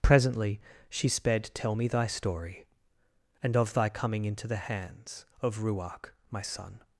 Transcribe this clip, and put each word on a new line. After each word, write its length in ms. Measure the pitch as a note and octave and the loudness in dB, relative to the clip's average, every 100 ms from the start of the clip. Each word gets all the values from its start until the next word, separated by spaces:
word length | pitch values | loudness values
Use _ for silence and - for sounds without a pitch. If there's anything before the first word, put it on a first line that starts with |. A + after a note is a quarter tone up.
Presently 580 | - C#3+ B2+ A2+ G#2+ G#2 - - - | 10 8 6 0 -2 -4 -10 -20 -12
she 180 | - C3 | -2 0
sped, 440 | - A#2+ A2 A2 | 2 2 0 -2
'Tell 220 | - - | -4 -2
me 140 | G#2+ A#2+ | 0 0
thy 200 | A#2+ A2+ | 0 -2
story, 580 | - G#2 E2+ E2+ F#2+ - _ _ _ _ _ _ _ | -2 -2 -2 -8 -12 -20 _ _ _ _ _ _ _
and 140 | B2+ A#2+ | 0 2
of 180 | A2+ | 2
thy 160 | B2+ G#2+ | 2 0
coming 360 | - A#2 G#2+ G#2 | 0 -2 0 -2
into 220 | G#2 A2+ | -4 -4
the 80 | G#2+ | -6
hands 720 | - G#2 F2+ - - - - - | -4 -6 -8 -14 -16 -18 -18 -4
of 160 | B2 A2 | -4 -2
Ruark 560 | A2 G2+ F2+ - - _ _ | -2 -2 -4 -10 -18 _ _
my 120 | G#2+ | -10
son.' 400 | - - G2 G2+ _ | -8 -10 -12 -16 _